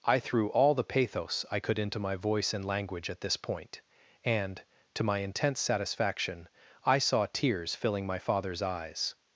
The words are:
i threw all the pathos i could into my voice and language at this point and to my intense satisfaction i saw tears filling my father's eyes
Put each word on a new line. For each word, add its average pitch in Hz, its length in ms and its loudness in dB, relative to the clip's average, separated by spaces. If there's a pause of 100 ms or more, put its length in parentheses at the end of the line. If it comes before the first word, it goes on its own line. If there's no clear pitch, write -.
i 123 160 4
threw 110 300 2
all 139 240 6
the 127 100 0
pathos - 680 0
i 104 80 0
could 104 180 0
into 104 220 -2
my 98 160 -2
voice 104 380 0
and 98 120 -4
language 98 440 -2
at 92 120 -8
this - 160 -2
point - 440 -6 (420)
and 101 400 -2 (320)
to - 80 0
my 104 160 2
intense 98 400 0
satisfaction 98 920 -2 (360)
i 135 120 6
saw 113 340 2
tears 92 440 0
filling 101 300 0
my 92 120 0
father's 95 440 0
eyes 85 540 -4 (200)